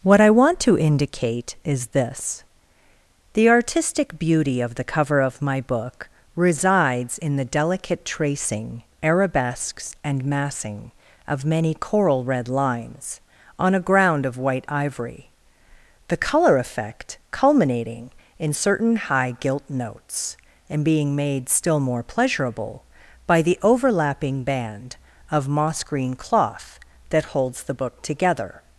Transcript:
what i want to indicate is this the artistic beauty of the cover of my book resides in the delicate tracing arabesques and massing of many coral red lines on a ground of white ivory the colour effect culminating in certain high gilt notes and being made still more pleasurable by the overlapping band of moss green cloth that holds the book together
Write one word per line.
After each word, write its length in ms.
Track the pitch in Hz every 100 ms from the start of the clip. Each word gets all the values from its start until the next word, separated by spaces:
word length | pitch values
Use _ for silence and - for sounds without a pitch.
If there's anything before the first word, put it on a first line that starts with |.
what 160 | 190 202
i 120 | 214
want 280 | 220 285 359
to 180 | - 190
indicate 760 | 156 143 143 - 117 120 - -
is 260 | - 135 123
this 480 | 139 117 120 - - _ _ _ _ _ _ _ _ _
the 140 | - 226
artistic 680 | 240 240 330 311 - 285 160
beauty 420 | 165 160 139 123
of 140 | 120
the 160 | 117 131
cover 320 | - 143 143
of 220 | 131 -
my 180 | 139 135
book 480 | 127 120 120 _ - _ _
resides 840 | - 180 156 185 190 143 123 123 -
in 160 | 156
the 100 | 139
delicate 580 | 127 147 160 185 - 170
tracing 800 | - - 151 143 - 107 117 117 _ _
arabesques 920 | 156 175 196 147 123 120 - - - -
and 220 | 147 139
massing 640 | 135 143 143 - 107 104 117 _ _ _ -
of 180 | 143
many 300 | 143 160 160
coral 480 | 156 - 214 190 131
red 240 | 123 127 120
lines 760 | 131 135 120 117 113 - - _ _ - -
on 160 | 185
a 120 | 190 180
ground 380 | 196 185 151
of 140 | 135 123
white 260 | 131 131 -
ivory 600 | 147 143 135 120 - - _ _ _ _ - _ _ -
the 100 | 165
colour 400 | - 302 330 139
effect 640 | 120 - 107 - - - _
culminating 800 | - 269 302 147 120 113 117 247 - _ _
in 140 | 156
certain 420 | 147 202 196 226
high 400 | 226 - 135 127 120
gilt 300 | 139 139 -
notes 680 | 135 113 - _ - - - _ _ _
and 160 | 151
being 320 | 151 156 143
made 320 | 143 143 135 123
still 320 | - 175 156
more 220 | 131 120
pleasurable 840 | - - 254 - 131 113 107 - _ - - - -
by 160 | 170
the 160 | 160 180
overlapping 800 | 202 247 262 190 147 135 143 135
band 540 | 127 135 113 104 127 - - _ -
of 180 | 151 139
moss 360 | 147 156 156
green 320 | - 143 131
cloth 680 | 127 - 226 117 - - - - - -
that 260 | 127 - 147
holds 280 | 131 123
the 140 | - 131
book 240 | 131 -
together 600 | - 143 180 156 95 - _